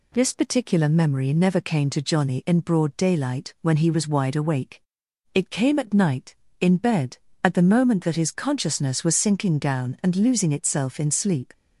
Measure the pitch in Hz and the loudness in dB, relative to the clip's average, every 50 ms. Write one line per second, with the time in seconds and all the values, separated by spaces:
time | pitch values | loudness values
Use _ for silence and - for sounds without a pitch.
0 | _ _ - 240 254 - - - 311 - - 254 240 - - 170 156 147 156 170 | _ _ -2 0 0 0 0 -4 -4 -2 -2 -4 -2 0 0 2 2 4 4 4
1 | 165 151 135 131 131 135 143 165 190 190 180 175 - - 160 151 143 139 - 156 | 4 2 2 0 0 0 2 2 2 2 2 0 -2 0 -2 0 0 0 -2 -4
2 | 139 - 170 151 143 135 127 131 - - 170 170 - - 170 160 156 151 - - | -2 0 0 0 0 0 -2 -4 0 0 0 0 2 2 0 0 0 0 -2 -2
3 | 196 185 180 156 135 127 127 127 - - - _ - 165 160 147 160 165 160 165 | 0 0 0 0 -2 -2 -4 -6 -8 -12 -18 _ -2 0 2 2 2 2 0 0
4 | 151 151 147 143 135 131 131 147 151 165 156 131 123 _ - _ _ _ _ _ | -2 0 -2 0 0 0 -2 -2 -2 -2 -2 -4 -4 _ -14 _ _ _ _ _
5 | _ _ _ _ _ _ _ 190 180 _ - 175 226 277 294 294 254 - 208 202 | _ _ _ _ _ _ _ -2 -2 _ -4 -2 0 0 0 0 -2 0 2 2
6 | 196 156 131 131 _ - - _ _ - _ _ 185 180 185 175 - 240 226 175 | 2 2 0 -2 _ -14 -20 _ _ -20 _ _ 2 2 2 2 2 0 0 0
7 | 131 123 - _ _ - - _ - 185 - 185 175 185 214 247 262 247 233 180 | -2 -4 -8 _ _ -20 -10 _ -2 0 2 2 4 4 4 4 4 2 0 0
8 | - 175 160 165 165 151 - - - 269 294 - - 165 - - 143 131 131 - | -2 -2 -2 -2 -4 -4 -4 -6 -4 -4 -4 -2 -4 -4 -4 -2 -4 -4 -4 -2
9 | - 170 156 - - 214 202 180 - 190 156 139 - 143 135 127 127 123 - - | -2 0 0 0 0 0 0 0 0 0 0 0 0 -2 -2 -2 -4 -6 -8 -4
10 | - 185 170 185 208 254 254 214 185 156 143 143 - - - 151 135 131 - - | -2 -2 0 2 2 2 2 2 0 0 0 -2 -2 -4 -2 -2 -2 -4 -4 -4
11 | 147 151 - - - 208 180 131 120 _ - _ _ _ _ _ | -4 -2 -2 -2 -2 -2 -2 -2 -4 _ -18 _ _ _ _ _